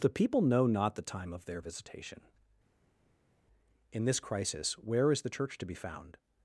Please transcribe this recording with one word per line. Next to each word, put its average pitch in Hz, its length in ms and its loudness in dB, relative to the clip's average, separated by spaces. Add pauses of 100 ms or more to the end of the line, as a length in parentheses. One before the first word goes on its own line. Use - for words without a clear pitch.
The 139 80 4
people 226 320 2
know 127 240 6
not 107 300 2
the - 80 -10
time 92 280 -8
of 87 140 -10
their 87 160 -8
visitation. - 600 -12 (1700)
In 110 140 -2
this 123 160 2
crisis, - 540 -4
where 120 360 2
is 143 120 2
the 123 80 -4
church - 280 -6
to - 80 -4
be 87 80 -8
found? 76 420 -12 (280)